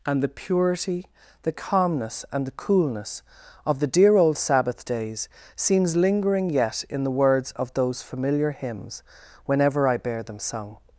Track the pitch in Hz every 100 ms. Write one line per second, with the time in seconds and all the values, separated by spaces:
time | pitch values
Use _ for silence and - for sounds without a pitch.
0 | - 139 139 - - 180 180 180 - 180
1 | - _ _ _ - - - 196 180 151
2 | 110 - - 139 135 - - 196 151 107
3 | 104 - _ - - - - 135 143 156
4 | 202 208 160 151 - 135 123 123 - 117
5 | 110 110 - - - - - 190 180 165
6 | 190 208 196 196 185 143 113 - - 139
7 | 135 131 139 135 127 - 123 - 127 123
8 | - 127 135 147 151 143 127 110 107 -
9 | _ - - - - 139 143 143 135 120
10 | 123 113 113 104 - 117 104 110 _